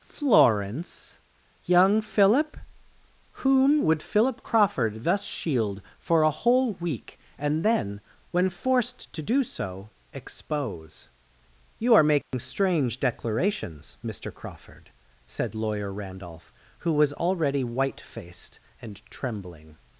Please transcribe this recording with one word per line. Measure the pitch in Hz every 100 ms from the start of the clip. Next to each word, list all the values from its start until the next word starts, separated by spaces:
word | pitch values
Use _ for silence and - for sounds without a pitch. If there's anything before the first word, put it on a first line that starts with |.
Florence? | _ - 285 190 131 104 98 123 170 - - - _ _ _ _
Young | - 175 190 214
Philip? | 214 - 196 262 302 - - - - _ _ _ _ -
Whom | 269 269 269 302
would | 175 160
Philip | - 208 254 -
Crawford | - 226 202 - 113 110
thus | 131 196
shield | - - 165 127 107 98 - -
for | - 165
a | 156
whole | 147 240 254 254
week, | 185 170 117 - - - -
and | 147 156
then, | 196 226 101 101 _ - _
when | 175 185
forced | - 262 254 233 - -
to | -
do | 147 269
so, | 254 - 98 92 104 _ _
expose? | 127 - - - 151 127 85 78 - - _ _ _ _ _ _ _
"You | 240
are | 208
making | 151 147 - 123
strange | - - 196 170 127 -
declarations, | 131 - 120 110 180 - 95 76 - -
Mister | 117 104 104
Crawford," | - 104 85 - 78 - _ _ _ -
said | - 117
Lawyer | 107 110 104 101
Randolph, | 98 98 95 90 82 - _ - _
who | 170
was | 147 143
already | - 170 185 147 139
white | 123 117 135 -
faced | - 117 87 - - - _ _
and | 113 101 -
trembling. | - 131 107 90 80 78 78 _